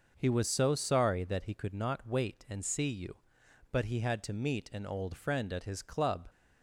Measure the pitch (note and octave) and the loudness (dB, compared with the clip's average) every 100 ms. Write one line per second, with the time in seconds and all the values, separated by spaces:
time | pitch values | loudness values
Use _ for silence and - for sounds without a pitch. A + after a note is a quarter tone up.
0 | _ - C3 A#2+ A2+ - C3+ D3 - C3+ | _ 0 2 4 2 4 4 2 2 4
1 | A#2 F2+ F2+ G2 - G#2 G2+ G2 A#2 C3+ | 6 2 0 -2 -2 -6 -6 -2 -2 -2
2 | A2 B2+ A2+ - - G2 - - D3 G#2 | 0 0 0 -4 -8 -6 -4 -2 -2 -2
3 | F2 - _ _ - - - B2+ A2 A#2+ | -8 -10 _ _ -20 -20 -2 -2 0 0
4 | A#2+ A2+ - G#2 C#3 A#2+ - G2+ G2+ G2 | 0 0 -2 -2 0 -2 -4 -8 -4 -4
5 | F#2+ E2+ - C#3+ G2+ F2+ - G2 - - | -4 -4 -2 0 0 -4 -4 -8 -6 -2
6 | D3 F2+ F2+ _ _ _ | 0 0 -8 _ _ _